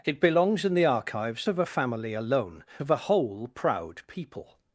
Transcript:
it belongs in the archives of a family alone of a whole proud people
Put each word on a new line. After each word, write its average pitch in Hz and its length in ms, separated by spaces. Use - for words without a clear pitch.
it 147 160
belongs 180 460
in 190 80
the 175 120
archives 113 600
of 185 120
a 175 60
family 117 480
alone 107 500
of 143 100
a 147 60
whole 123 520
proud 87 580
people - 540